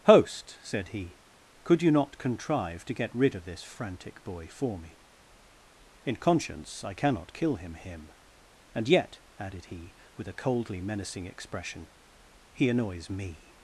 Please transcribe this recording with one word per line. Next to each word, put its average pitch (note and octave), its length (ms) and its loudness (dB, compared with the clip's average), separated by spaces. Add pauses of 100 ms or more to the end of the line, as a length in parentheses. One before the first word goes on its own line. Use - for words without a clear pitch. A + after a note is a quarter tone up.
"Host," - 580 8
said G2 260 -6
he, F#2 300 -8 (440)
"could E3+ 200 4
you E3 80 6
not D3 260 4
contrive G#2+ 680 -2
to C3 80 -6
get A#2 200 -2
rid B2 220 4
of F2 100 -8
this F2 160 -10
frantic - 640 -10
boy E2+ 240 -10
for A2 320 -4
me? D#2+ 180 -16 (1040)
In B2 120 -2
conscience, G2 680 0
I G2+ 120 -8
cannot A2 380 0
kill D3+ 240 -2
him E2 180 -12
him; E2 360 -14 (640)
and A#2 160 -2
yet," E3 300 4 (180)
added F#2+ 280 -10
he, F2 280 -14 (240)
with G#2+ 100 -10
a F#2+ 60 -12
coldly A#2 480 -2
menacing G2 460 -6
expression, - 640 -12 (600)
"he C#3+ 160 2
annoys G#2 440 0
me. F#2+ 540 -8